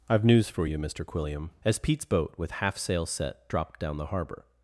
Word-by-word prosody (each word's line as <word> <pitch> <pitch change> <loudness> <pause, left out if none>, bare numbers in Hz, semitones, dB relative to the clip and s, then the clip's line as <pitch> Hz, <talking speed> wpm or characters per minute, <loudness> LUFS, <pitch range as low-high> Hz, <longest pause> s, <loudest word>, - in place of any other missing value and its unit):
"I've 110 0 +5
news 115 -3 +8
for 90 - -1
you, 75 -1 -2
Mister 75 0 -5
Quilliam," 75 +2 -5
as 110 0 +3
Pete's 155 -1 0
boat, - - +1
with - - -5
half 100 0 +1
sail 90 -4 0
set, 85 - -4
dropped - - -3
down 75 -1 -4
the 75 - -6
harbour. - - -5
90 Hz, 220 wpm, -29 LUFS, 75-110 Hz, -, news